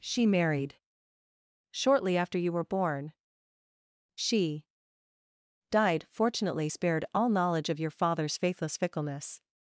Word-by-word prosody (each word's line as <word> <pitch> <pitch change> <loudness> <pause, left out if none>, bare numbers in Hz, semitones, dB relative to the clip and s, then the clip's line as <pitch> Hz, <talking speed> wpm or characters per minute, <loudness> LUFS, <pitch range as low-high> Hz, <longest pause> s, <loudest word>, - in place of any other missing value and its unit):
"She 240 -2 +1
married. 155 -8 +2 1.0
Shortly 260 -10 +3
after 175 +1 -1
you 175 0 0
were 170 0 -1
born, 160 -5 -2 1.0
she 160 -9 0 1.0
died, 210 -7 +3
fortunately 205 -9 0
spared 160 0 0
all 225 +5 +3
knowledge 175 -6 +1
of 160 -1 -2
your 160 -1 -2
father's 160 -2 0
faithless 175 -4 -1
fickleness. 150 -5 -4
175 Hz, 110 wpm, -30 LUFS, 155-190 Hz, 1.0 s, Shortly